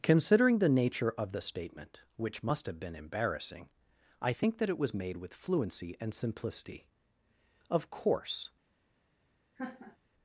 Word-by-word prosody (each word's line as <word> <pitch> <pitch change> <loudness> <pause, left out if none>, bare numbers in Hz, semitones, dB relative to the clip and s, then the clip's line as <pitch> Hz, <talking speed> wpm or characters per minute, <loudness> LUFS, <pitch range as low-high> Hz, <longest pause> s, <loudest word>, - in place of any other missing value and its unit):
Considering 215 +10 +7
the 190 -6 +5
nature 125 -3 +3
of 110 -4 -4
the 100 - -5
statement, - - -7
which 110 -1 -5
must 150 0 0
have 80 - -8
been 85 -2 -9
embarrassing, 75 0 -3 0.5
I 125 - +1
think 220 - 0
that 220 -3 +1
it 180 - -1
was 140 -6 0
made 90 -3 -5
with 90 +1 -12
fluency 105 - -1
and 110 -1 -4
simplicity. 115 -3 -4 0.8
"Of - - 0
course - - -1
115 Hz, 135 wpm, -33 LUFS, -, 0.8 s, Considering